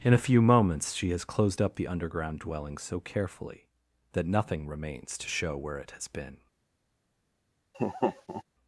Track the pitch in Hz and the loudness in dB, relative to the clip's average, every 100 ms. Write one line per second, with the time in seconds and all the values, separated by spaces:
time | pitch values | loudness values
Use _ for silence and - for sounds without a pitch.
0 | 131 120 - 123 113 123 98 76 - - | 6 6 6 6 8 8 6 2 -4 -4
1 | 92 87 - - 104 - 101 - 85 87 | -2 -2 -2 0 2 2 -2 -2 -4 -4
2 | 82 85 80 78 82 76 73 71 - 92 | -4 -4 -6 -6 -6 -8 -8 -10 -8 -8
3 | - 104 98 - - - _ _ _ _ | -4 -4 -4 -6 -14 -14 _ _ _ _
4 | _ 92 85 104 - 82 73 76 76 65 | _ -4 2 0 0 -4 -4 -8 -8 -8
5 | - - - - 85 71 73 71 - - | -12 -10 -8 -4 -4 -6 -6 -8 -10 -14
6 | - - 67 67 _ _ _ _ _ _ | -10 -10 -10 -16 _ _ _ _ _ _
7 | _ _ _ _ _ _ _ - 104 - | _ _ _ _ _ _ _ -4 -4 0
8 | 117 - - - _ _ | -2 -2 -14 -14 _ _